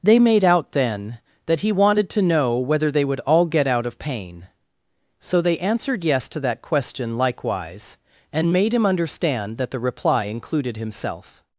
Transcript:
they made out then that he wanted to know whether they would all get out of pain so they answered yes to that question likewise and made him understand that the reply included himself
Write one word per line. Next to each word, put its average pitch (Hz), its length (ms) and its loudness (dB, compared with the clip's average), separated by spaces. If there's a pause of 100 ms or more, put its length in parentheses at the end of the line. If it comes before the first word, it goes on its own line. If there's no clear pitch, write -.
they 220 160 6
made 226 240 6
out 175 280 4
then 113 480 -2 (260)
that 165 140 0
he 214 120 0
wanted 208 400 2
to 214 100 0
know 151 360 2
whether 147 340 0
they 143 140 2
would 135 160 -2
all 165 240 4
get 151 220 0
out 123 180 0
of 120 140 -8
pain 90 480 -8 (720)
so - 220 0
they 170 180 0
answered 214 440 -4
yes 139 260 0
to 156 100 -8
that 127 220 -4
question 120 560 -4
likewise 104 800 -6 (360)
and 170 200 0
made 202 200 2
him 233 120 2
understand 151 720 -2
that 127 160 -6
the 123 80 -6
reply 123 460 -2
included 117 520 -6
himself 107 680 -10 (140)